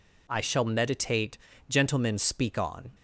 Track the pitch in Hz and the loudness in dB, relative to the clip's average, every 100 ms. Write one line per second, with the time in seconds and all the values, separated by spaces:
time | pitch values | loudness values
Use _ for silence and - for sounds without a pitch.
0 | _ - - 117 - 143 113 110 123 131 | _ -20 -6 -4 0 0 2 2 0 -2
1 | - 113 110 - - - - 139 139 139 | 0 0 0 -8 -20 -20 0 2 4 2
2 | 117 104 - - 120 - 87 87 123 - | 2 0 -4 -2 -2 -2 -4 -6 -16 -18